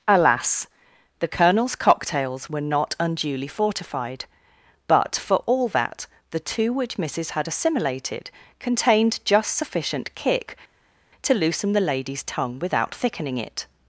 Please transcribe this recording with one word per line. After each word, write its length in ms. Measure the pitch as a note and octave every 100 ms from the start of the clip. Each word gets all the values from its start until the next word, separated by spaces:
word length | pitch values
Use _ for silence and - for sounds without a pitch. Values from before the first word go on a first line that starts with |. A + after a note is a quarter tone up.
| -
Alas! 580 | F#3+ D3 A#2+ - - - _ _ _ _ _
The 80 | E3
Colonel's 480 | - F3 G3+ B3
cocktails 760 | - - - - D3+ C3 C3 -
were 160 | D3+
not 300 | D3 D3 - -
unduly 480 | E3+ E3 D3+ C3+ C#3
fortified, 760 | - G#3+ G3+ - C#3 B2 C3 - _ _ _ _ _ -
but 280 | D3+ -
for 280 | - - G3
all 220 | - C4 A#3+
that, 400 | D3+ A#2 - - _ _
the 80 | E3
two 340 | - - A3
which 240 | B3+ B3 -
Missus 340 | D#3 - D#3+
had 160 | D#3 D3+
assimilated 840 | - D#4+ D4 D3 C3 - A2 - - - _
contained 640 | B3 B3 B3 G#3+ A3+ - -
just 300 | G3+ - -
sufficient 580 | D#4 F3 - C#3+ -
"kick" 420 | - C4 E3 - - - _ _ _ _ _
to 120 | -
loosen 380 | A#3 D#3+ - G3+
the 80 | G#3
lady's 420 | F3 C3+ C3 C#3
tongue 380 | - - B2+ B2+
without 340 | F3 C3+ A#2
thickening 460 | - B3 - C#3+ B2+
it. 260 | - - - _